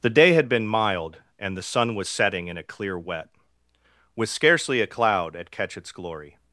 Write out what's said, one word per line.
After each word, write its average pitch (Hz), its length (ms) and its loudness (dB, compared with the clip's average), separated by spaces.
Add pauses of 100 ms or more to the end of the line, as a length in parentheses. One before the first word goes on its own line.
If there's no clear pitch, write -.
The 123 80 2
day 156 240 8
had 151 160 4
been 117 180 0
mild 101 500 -2 (200)
and 95 180 -6
the 92 60 -8
sun 117 320 -2
was 98 160 -6
setting 98 400 -2
in 85 100 -10
a 82 60 -12
clear 95 340 -8
wet, 85 300 -8 (880)
with 113 140 -2
scarcely 151 520 2
a 101 60 0
cloud 95 480 0
at 87 160 -14
catch - 260 -6
its - 140 -16
glory. 78 460 -14 (160)